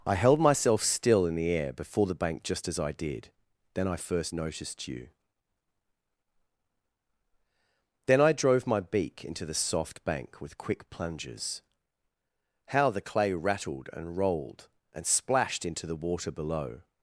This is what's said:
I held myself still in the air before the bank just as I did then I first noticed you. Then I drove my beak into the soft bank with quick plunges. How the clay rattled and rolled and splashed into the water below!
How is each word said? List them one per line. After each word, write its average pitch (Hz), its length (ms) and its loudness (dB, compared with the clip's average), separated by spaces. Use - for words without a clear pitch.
I 98 100 2
held 127 240 6
myself 135 440 6
still 107 420 4
in 82 100 0
the 82 140 0
air 76 240 0
before 95 340 0
the 90 80 -2
bank 82 280 -2
just - 240 -4
as 85 120 -4
I 76 120 -2
did 71 400 -6
then 92 140 -2
I 90 80 -2
first 85 400 -4
noticed 80 560 -8
you. 62 200 -10
Then 131 140 6
I 156 120 6
drove 127 340 2
my 110 140 2
beak 90 440 -4
into 82 200 -8
the 78 100 -8
soft - 500 -2
bank 73 360 -6
with 73 160 -12
quick - 320 -6
plunges. 71 760 -8
How 139 220 4
the 98 120 -4
clay 104 320 0
rattled 80 580 -4
and 85 240 -8
rolled 87 520 -2
and 82 120 -8
splashed - 580 0
into 82 220 -6
the 80 100 -4
water 85 340 -2
below! 76 520 -6